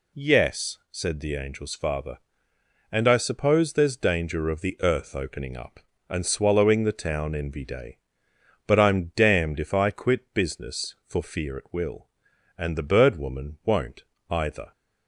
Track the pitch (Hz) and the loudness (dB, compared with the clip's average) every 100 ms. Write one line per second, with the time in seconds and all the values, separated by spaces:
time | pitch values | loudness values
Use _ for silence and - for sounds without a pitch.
0 | _ 143 143 135 73 - - - _ - | _ -8 4 4 4 -2 -10 -12 _ -6
1 | 90 76 76 71 69 69 71 - 80 69 | -6 -4 -6 -6 -8 -12 -12 -6 -4 -4
2 | 67 64 _ _ _ _ _ _ _ 110 | -6 -14 _ _ _ _ _ _ _ 0
3 | 117 120 - 123 143 160 160 - 147 127 | 2 2 0 -2 2 2 2 2 0 2
4 | 98 85 82 82 80 78 95 - 90 76 | 0 0 -2 -2 -2 -2 -6 0 0 0
5 | - 71 67 - 67 64 - - _ _ | -4 -8 -8 -8 -10 -10 -14 -20 _ _
6 | _ 90 87 - 104 104 104 110 107 - | _ -6 -4 0 4 4 4 4 0 -2
7 | 82 76 78 76 71 71 67 65 60 - | -6 -4 -4 -4 -6 -8 -10 -10 -12 -18
8 | _ _ _ _ _ _ - 104 104 98 | _ _ _ _ _ _ 2 6 6 4
9 | 85 - 110 95 80 76 73 98 101 - | 0 2 4 4 2 -4 -2 0 0 0
10 | - 127 _ - 87 - 57 - - - | -2 -2 _ -2 -2 -4 -12 -10 -12 -14
11 | _ 90 - 85 73 65 _ 87 80 52 | _ -6 -4 -8 -6 -8 _ -6 -6 -8
12 | _ _ _ _ _ - 85 78 76 101 | _ _ _ _ _ -8 -4 -4 2 4
13 | 135 87 69 65 71 73 - 101 62 - | 4 2 -8 -8 -10 -6 -2 0 -2 -14
14 | _ _ _ 85 78 - 52 _ _ _ | _ _ _ -2 -2 -6 -16 _ _ _